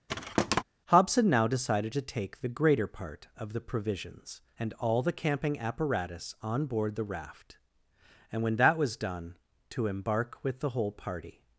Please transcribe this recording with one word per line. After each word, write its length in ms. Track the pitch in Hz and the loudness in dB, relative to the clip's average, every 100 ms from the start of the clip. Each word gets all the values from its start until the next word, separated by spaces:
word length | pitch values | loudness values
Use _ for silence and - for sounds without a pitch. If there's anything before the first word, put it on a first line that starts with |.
| _ - - - - - - _ - | _ -10 -2 0 2 0 -4 _ 6
Hobson 420 | 175 190 - 214 | 6 8 4 6
now 160 | 123 113 | 6 4
decided 460 | 127 - 104 110 | 2 2 0 0
to 100 | 139 | -4
take 380 | 135 117 95 - | -4 -4 -6 -6
the 80 | 123 | -8
greater 380 | 120 156 135 101 | 2 4 4 2
part 420 | - 87 73 - - | -4 -10 -10 -18 -12
of 160 | 107 | -8
the 80 | 113 | -8
provisions 840 | - 117 104 92 87 87 - - _ _ | -4 -4 -2 -4 -6 -14 -18 -20 _ _
and 140 | 113 | -6
all 260 | - 117 113 | -2 0 2
the 120 | 143 | 2
camping 460 | 170 160 143 151 147 | -2 -2 0 -2 -2
apparatus 760 | 113 - 151 107 87 85 - - | -4 -2 -2 0 -2 -8 -12 -10
on 240 | 110 120 147 | -4 -2 0
board 280 | 117 107 | -2 -2
the 80 | 107 | -2
raft, 540 | 104 87 73 - _ - _ _ _ _ - - _ | -4 -6 -8 -18 _ -20 _ _ _ _ -20 -20 _
and 120 | 113 | -2
when 140 | 113 110 | 0 4
that 200 | 131 165 | 4 4
was 200 | 139 101 | -2 -2
done, 400 | 101 87 85 87 _ _ _ | -6 -6 -10 -16 _ _ _
to 160 | - 107 | -4 -2
embark 560 | 98 95 107 120 - | -2 0 -2 -2 -4
with 180 | 135 131 | -6 -4
the 100 | 147 | -4
whole 200 | 120 104 | -2 -4
party. 540 | - - 90 82 - _ | -4 -6 -6 -8 -18 _